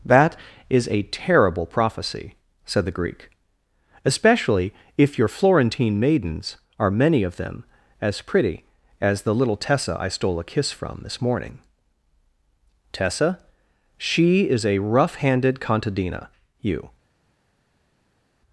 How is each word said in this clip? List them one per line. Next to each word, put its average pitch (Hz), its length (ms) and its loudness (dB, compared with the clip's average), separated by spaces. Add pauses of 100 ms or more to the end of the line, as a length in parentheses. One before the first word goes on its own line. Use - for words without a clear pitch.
"That 139 320 6 (340)
is 123 180 2
a 104 160 0
terrible 95 640 2
prophecy," - 680 -4 (300)
said 101 200 -2
the 92 120 -6
Greek, - 320 -8 (760)
"especially 135 720 2 (240)
if 143 200 2
your 113 100 2
Florentine 120 720 2
maidens 107 580 -2 (200)
are 101 120 0
many 127 320 2
of 90 140 -4
them - 300 -10 (340)
as 104 220 -4
pretty 120 420 -2 (380)
as 101 220 0
the 107 120 0
little 117 220 0
Tessa 131 420 -2
I 95 80 -4
stole 92 320 -2
a 85 40 -8
kiss - 280 -4
from - 320 -10
this - 160 -14
morning." 123 400 -4 (1300)
"Tessa? 147 460 -2 (580)
she 175 500 2
is 110 160 0
a 101 160 2
rough 120 360 2
handed 131 440 0
contadina: 98 720 -4 (320)
you 92 300 -4 (1600)